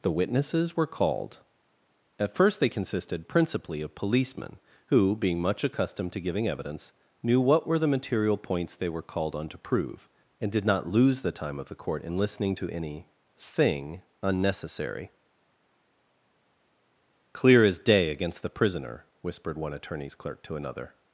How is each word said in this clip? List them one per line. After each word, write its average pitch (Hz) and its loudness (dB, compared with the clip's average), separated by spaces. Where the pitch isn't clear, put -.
The 92 0
witnesses 143 0
were 160 0
called. 57 -2
At 104 -2
first 196 4
they 131 2
consisted 90 -6
principally 82 0
of 76 -8
policemen; 117 -4
who, 104 4
being 95 0
much 90 0
accustomed 92 -4
to 101 -6
giving 90 -2
evidence, 73 -8
knew 120 4
what 139 4
were 165 0
the 156 2
material 110 0
points 87 -4
they 90 -4
were 80 -6
called 78 -4
on 76 -6
to - -16
prove, - -2
and 104 -4
did 101 -2
not 98 2
lose 127 4
the 87 -2
time 73 -8
of 67 -10
the 78 -12
court 78 -6
in 85 -6
listening 98 0
to 87 -6
any 78 -8
thing 82 -2
unnecessary. 92 -2
"Clear 127 8
as 90 4
day 95 6
against 82 -4
the 87 -6
prisoner," 76 -2
whispered 82 -8
one 76 -6
attorney's 71 -10
clerk - -12
to 80 -8
another. 67 -10